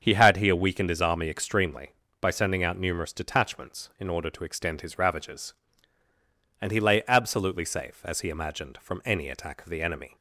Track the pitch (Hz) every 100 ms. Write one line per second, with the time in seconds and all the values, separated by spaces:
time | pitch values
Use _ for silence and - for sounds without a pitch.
0 | - 101 110 95 104 87 95 92 90 82
1 | 85 85 80 - - 104 90 69 71 _
2 | _ _ 95 - 98 95 87 92 92 85
3 | 78 - 98 135 113 - 64 - - _
4 | 95 85 80 - 80 - 87 78 82 -
5 | 92 80 - - - _ _ _ _ _
6 | _ _ _ _ _ _ 101 110 104 104
7 | - 123 110 113 95 87 82 - 65 -
8 | - 80 87 78 78 - 69 - - 92
9 | - 95 69 67 78 71 - 82 82 78
10 | 67 _